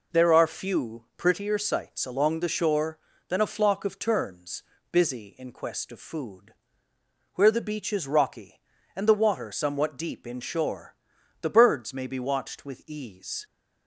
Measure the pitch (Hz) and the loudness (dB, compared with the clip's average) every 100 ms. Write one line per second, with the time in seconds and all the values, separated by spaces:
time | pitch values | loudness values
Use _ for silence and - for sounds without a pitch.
0 | _ 165 170 160 160 - 190 180 117 117 | _ 2 6 6 6 0 -2 -2 -2 -10
1 | _ - 180 175 208 208 - 123 85 - | _ 0 0 2 -2 -2 -2 -4 -4 -10
2 | 131 127 147 160 165 - 165 151 160 156 | -6 0 0 0 -4 0 0 0 -2 -8
3 | _ _ _ 190 208 - 208 196 202 - | _ _ _ -2 -2 2 0 2 -4 -4
4 | - 208 113 90 90 - _ _ _ 175 | 0 0 -2 -10 -14 -14 _ _ _ 0
5 | 170 123 104 - 131 - 127 - - 113 | 0 -4 -12 -14 -16 -8 -8 -8 -12 -14
6 | - 160 120 95 101 _ _ _ _ _ | -10 -8 -8 -12 -20 _ _ _ _ _
7 | _ _ _ - 208 220 190 214 - 202 | _ _ _ 4 4 4 -4 -6 -4 -6
8 | 139 151 135 - 92 _ _ _ _ - | 2 2 2 -4 -18 _ _ _ _ -2
9 | 208 208 214 139 110 - 147 143 151 127 | 2 4 4 0 -8 -4 -2 0 -2 -2
10 | 160 127 120 123 - 165 147 92 78 _ | -8 -8 -10 -10 -6 -2 -2 -4 -12 _
11 | _ _ _ _ 160 214 233 139 117 131 | _ _ _ _ 4 6 6 4 -6 -8
12 | 131 131 127 139 - - 143 131 - 151 | -6 -4 -2 -2 -4 -12 -12 -12 -12 -12
13 | 120 92 - - - _ _ _ | -12 -14 -12 -12 -12 _ _ _